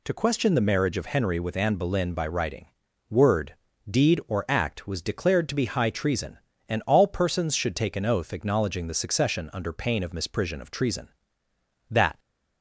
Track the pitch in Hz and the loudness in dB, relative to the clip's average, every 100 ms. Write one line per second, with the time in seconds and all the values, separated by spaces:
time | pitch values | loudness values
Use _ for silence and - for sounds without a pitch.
0 | - - 226 233 220 156 104 95 95 92 | -8 -2 -2 2 2 4 4 4 2 0
1 | - 143 107 85 87 87 107 98 90 98 | -2 -2 0 0 -2 -2 -2 0 0 0
2 | 90 82 80 85 80 71 - _ _ _ | -2 -2 -2 -2 -4 -6 -18 _ _ _
3 | _ 107 139 85 71 - _ _ - 107 | _ 4 6 4 -2 -14 _ _ -2 4
4 | 147 170 - 101 - 135 78 - - 95 | 4 4 0 -4 0 0 -2 -6 -8 -6
5 | - - 180 185 156 143 120 131 117 - | -6 -2 2 2 0 -2 -2 0 -2 0
6 | 151 120 78 - _ _ _ 110 - 151 | -2 -2 -6 -14 _ _ _ -6 2 4
7 | 196 - 175 - 165 - 120 85 107 98 | 4 2 0 0 -2 -2 -2 -2 -2 -2
8 | 104 107 82 90 101 107 104 92 82 80 | 0 0 -2 -6 -2 0 0 -2 -4 -4
9 | - - 135 - 80 98 85 - 120 113 | -2 0 0 -2 -8 -8 -8 -4 -2 -2
10 | 87 82 - - 90 76 - - 127 78 | -2 -6 -4 -4 -4 -6 -12 -2 -2 -2
11 | 57 _ _ _ _ _ _ _ _ 110 | -10 _ _ _ _ _ _ _ _ 2
12 | 87 - _ _ _ _ | 2 0 _ _ _ _